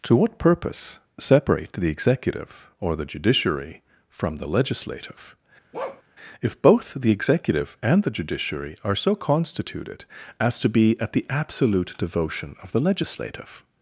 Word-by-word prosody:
To - - +5
what 225 +1 +2
purpose 170 0 +1 0.2
separate - - +3
the 85 - -1
executive 125 - -2
or 80 - -2
the 75 -2 -6
judiciary 70 0 0 0.3
from 75 - -5
the - - -9
legislative, - - -4 1.1
if - - -4
both 225 -5 +6
the 120 -5 +3
executive 100 - 0
and 185 +8 +4
the - - -2
judiciary 75 -5 -5
are 100 -1 0
so 195 - +2
constituted 160 -4 -3 0.4
as 120 +1 +2
to 125 - +2
be 110 0 +4
at 115 - -4
the - - -1
absolute 135 - 0
devotion 85 -3 -4
of 95 - -16
the 115 - +1
legislative? 190 +1 -3
115 Hz, 140 wpm, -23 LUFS, -, 1.1 s, both